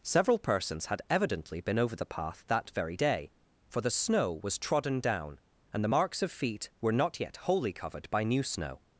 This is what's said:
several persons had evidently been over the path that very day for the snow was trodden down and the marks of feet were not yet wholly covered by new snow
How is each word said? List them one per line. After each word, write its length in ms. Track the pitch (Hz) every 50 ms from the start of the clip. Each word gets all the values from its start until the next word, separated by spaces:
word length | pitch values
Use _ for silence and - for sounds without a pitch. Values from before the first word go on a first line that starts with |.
| _
several 360 | - - 165 190 - 240 214
persons 480 | - - 104 95 - - 80 80 -
had 160 | - 104 101 - _
evidently 500 | - 131 202 - 104 82 78 - 85 85
been 160 | - - 101
over 180 | 113 120 117 113
the 120 | - 85
path 360 | _ - - 80 80 82 - -
that 240 | - 113 113 - -
very 260 | - 104 85 82 90
day 380 | 92 147 147 120 82 73 - _ _ _ _ _ _ _ _
for 120 | - 123
the 100 | 107 123
snow 480 | - - - - 220 208 131 92 82 78
was 140 | 80 98 -
trodden 440 | - - - 160 147 135 147 135 131
down 400 | - 123 107 90 78 76 71 - _ _ _ _ _ _
and 100 | - 107
the 120 | 104 107
marks 300 | 123 151 185 180 - -
of 80 | 202 170
feet 400 | - - 143 120 107 107 - - _ _
were 100 | - 113
not 260 | 110 120 147 170 - -
yet 200 | 110 - - -
wholly 340 | - - 185 190 135 101
covered 380 | 90 - - 80 - 76 - -
by 120 | - 107
new 200 | 107 110 123 135
snow 400 | 131 - - - 80 69 65 - _ _ _